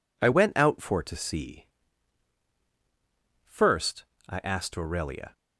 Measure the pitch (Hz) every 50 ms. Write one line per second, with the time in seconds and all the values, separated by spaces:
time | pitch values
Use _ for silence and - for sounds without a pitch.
0 | _ _ _ _ 120 120 127 175 208 214 - - 147 151 - - - - 101 85
1 | 76 - 85 - - - - 78 67 - - - _ _ _ _ _ _ _ _
2 | _ _ _ _ _ _ _ _ _ _ _ _ _ _ _ _ _ _ _ _
3 | _ _ _ _ _ _ _ _ _ _ - - 214 190 104 82 - - - -
4 | _ _ _ _ _ - 104 92 - 95 95 90 - - - 90 85 80 87 85
5 | 78 71 - - - - _ _ _ _ _